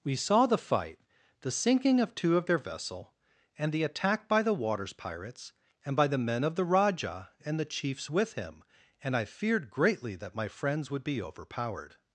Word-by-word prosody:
We 140 -3 -1
saw 210 - +5
the 230 -5 +4
fight, 80 - -2 0.4
the 130 - -4
sinking 255 - +4
of 225 - -1
two 170 0 +3
of 175 - +1
their 175 -2 +4
vessel, - - -9 0.4
and 155 +1 -1
the 160 +1 0
attack 200 +8 0
by 215 0 +5
the 220 -1 +3
waters 105 - -2
pirates, - - -10 0.3
and 140 -1 -3
by 150 -1 +7
the 140 -1 0
men 120 +1 0
of 160 +2 0
the 185 - +1
rajah 175 - +2 0.2
and 155 +1 -2
the 155 - 0
chiefs 145 -2 -5
with 210 +7 +1
him, 80 -8 -9 0.4
and 130 -2 -1
I 115 -3 0
feared 215 - -1
greatly 125 - +1
that 105 +1 -12
my 110 -2 -3
friends 145 +5 -3
would 140 -2 -5
be 140 -7 -2
overpowered. 115 +1 -8
150 Hz, 200 wpm, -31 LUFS, 120-195 Hz, 0.4 s, by